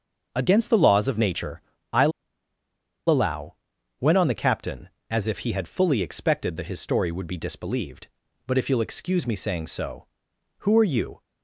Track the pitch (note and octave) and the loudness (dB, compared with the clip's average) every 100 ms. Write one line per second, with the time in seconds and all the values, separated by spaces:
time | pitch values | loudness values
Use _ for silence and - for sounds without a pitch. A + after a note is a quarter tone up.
0 | _ _ _ B2+ B2+ G#3 - A3 B2+ G2+ | _ _ _ -2 2 2 4 6 6 6
1 | G#2+ A2 G#2 E2+ D#2 D2+ _ _ _ A#2 | 4 0 0 0 -6 -10 _ _ _ 2
2 | D3 - _ _ _ _ _ _ _ _ | 2 0 _ _ _ _ _ _ _ _
3 | - C#3+ F#2 D2+ D2+ _ _ _ _ _ | 0 2 0 -2 -10 _ _ _ _ _
4 | C3+ F#3 E3 A2+ C#3 A#2 - C2+ F2+ _ | 2 2 2 2 0 0 -4 -8 -14 _
5 | _ A2+ G#2 G2+ B2 F#2+ F2 - F#3 A#2+ | _ -2 -2 -4 -4 -4 -6 -2 0 0
6 | F2+ - - D3 F#2 E2 E2+ F#2 - A#2+ | -2 -2 -2 -2 -4 -6 -6 -6 -2 -2
7 | F2+ E2+ E2+ F2+ E2+ - F#2 B2 D2+ C2+ | 0 -4 -6 -6 -6 -6 -6 -4 -6 -12
8 | - _ _ _ - B2+ A#2+ B2 A2 - | -20 _ _ _ -2 -2 0 -2 -2 -4
9 | - F3+ B2 G#2 G#2+ F2 D#2 - D2+ C2 | -2 -2 -2 -4 -2 -4 -4 -6 -6 -8
10 | _ _ _ _ _ _ G3 A3 G#3 B2+ | _ _ _ _ _ _ 2 4 4 0
11 | E2 - _ _ | -2 -8 _ _